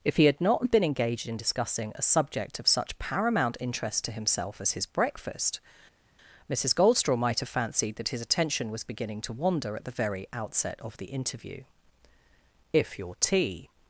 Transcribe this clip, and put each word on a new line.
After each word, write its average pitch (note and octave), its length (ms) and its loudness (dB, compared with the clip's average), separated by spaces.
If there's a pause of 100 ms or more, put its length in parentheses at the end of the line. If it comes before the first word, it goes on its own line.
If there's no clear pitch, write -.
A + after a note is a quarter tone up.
If - 140 2
he D#3+ 80 10
had C#3+ 160 6
not A3 300 4
been G#3+ 120 6
engaged B2 440 0
in A2+ 100 -4
discussing A2+ 580 -2
a - 60 -6
subject - 560 0
of - 100 0
such - 300 2
paramount E3+ 600 0
interest A#2+ 460 -2
to - 60 -6
himself G#2 480 -2
as G3 120 0
his - 160 -4
breakfast, - 720 -2 (880)
Missus C3+ 240 0
Goldstraw F#3 440 4
might A#2+ 240 0
have - 80 -6
fancied A2+ 480 -2
that A2 120 -8
his A#2 120 -6
attention C#3 500 -2
was A2+ 120 -6
beginning G#2+ 400 -6
to A#2+ 100 -8
wander C3 420 0
at - 100 -10
the B2+ 60 -6
very G2+ 420 -2
outset G#2+ 480 -4
of - 180 -10
the - 80 -10
interview. B2 580 -6 (1080)
"If - 240 4
your F2+ 200 -10
tea B2+ 540 0 (200)